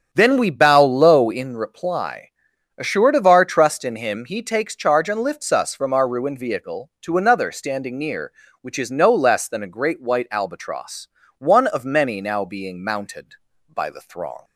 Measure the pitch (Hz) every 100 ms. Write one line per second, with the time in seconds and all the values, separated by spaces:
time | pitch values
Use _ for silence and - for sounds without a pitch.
0 | _ - 233 269 220 127 147 143 143 131
1 | 160 151 113 107 131 117 107 _ 180 165
2 | 85 53 _ _ _ _ _ - - 196
3 | 247 294 185 180 180 - 156 - 131 110
4 | 113 104 120 208 226 220 208 - 170 151
5 | 165 214 262 294 - 131 80 - 139 131
6 | 131 123 135 135 123 98 90 85 131 _
7 | - 175 208 233 95 - 143 135 131 131
8 | 151 95 73 _ _ _ 127 139 117 135
9 | 190 233 127 104 - 110 101 98 147 -
10 | 120 123 120 104 95 85 - 69 - -
11 | - _ _ _ 139 220 262 135 127 147
12 | 135 101 101 104 95 98 95 90 98 107
13 | 101 76 71 _ _ _ _ - 76 71
14 | _ 87 78 58 _